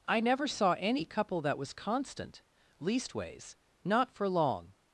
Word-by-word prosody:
"I 220 +3 +4
never 260 +6 +3
saw 200 -8 +4
any 220 - 0
couple 200 -5 -2
that 145 -3 0
was 140 0 -7
constant 250 +7 -4 0.4
leastways, 245 +6 -4 0.3
not 230 +8 +4
for 200 - -2
long." 140 - +1
205 Hz, 145 wpm, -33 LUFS, 170-245 Hz, 0.4 s, I